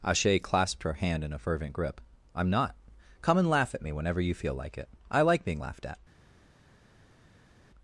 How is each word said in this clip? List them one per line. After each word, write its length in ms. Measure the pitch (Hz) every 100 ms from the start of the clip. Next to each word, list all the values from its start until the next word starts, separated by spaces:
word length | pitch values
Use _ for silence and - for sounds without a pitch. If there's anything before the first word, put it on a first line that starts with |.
Ashe 380 | - 90 104 98
clasped 400 | - 92 92 -
her 120 | 80
hand 300 | 78 90 80
in 80 | 73
a 60 | 73
fervent 360 | - 78 76
grip. 280 | 71 78 - - - -
"I'm 160 | - 90
not. 260 | 104 131 - - - - -
Come 160 | - 180
and 100 | 170
laugh 280 | 151 127
at 80 | -
me 80 | 78
whenever 280 | 73 82 87
you 140 | 87
feel 220 | 82 80
like 200 | 65 71
it. 140 | - - - -
I 100 | 139
like 240 | 160 170
being 160 | - 78
laughed 260 | 65 - -
at. 140 | - - - - - - _ - - - - - - - - - - - -